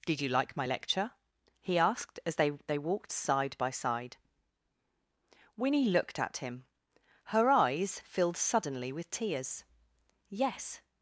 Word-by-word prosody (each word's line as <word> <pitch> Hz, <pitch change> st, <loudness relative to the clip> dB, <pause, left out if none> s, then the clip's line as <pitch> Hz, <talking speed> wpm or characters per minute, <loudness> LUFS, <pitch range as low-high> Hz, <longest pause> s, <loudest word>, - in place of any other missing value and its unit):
"Did 160 Hz, -4 st, 0 dB
you 140 Hz, -1 st, 0 dB
like 130 Hz, +1 st, +1 dB
my -, -, 0 dB
lecture?" 190 Hz, -, 0 dB, 0.5 s
he 180 Hz, -2 st, -1 dB
asked, 180 Hz, +8 st, +2 dB
as 165 Hz, -2 st, -3 dB
they 150 Hz, -2 st, +4 dB
they 145 Hz, +1 st, -4 dB
walked 175 Hz, +8 st, -3 dB
side 135 Hz, -2 st, +1 dB
by 125 Hz, +1 st, 0 dB
side. 120 Hz, 0 st, -3 dB, 1.4 s
Winnie 265 Hz, 0 st, +3 dB
looked 175 Hz, -1 st, +1 dB
at -, -, -2 dB
him, 125 Hz, -2 st, -9 dB, 0.7 s
her 225 Hz, +4 st, +6 dB
eyes 190 Hz, -, +4 dB
filled 175 Hz, -2 st, 0 dB
suddenly 135 Hz, -, +1 dB
with 170 Hz, +4 st, -8 dB
tears. 135 Hz, -, -3 dB, 0.7 s
"Yes." 260 Hz, +7 st, -3 dB
160 Hz, 135 wpm, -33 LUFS, 130-200 Hz, 1.4 s, her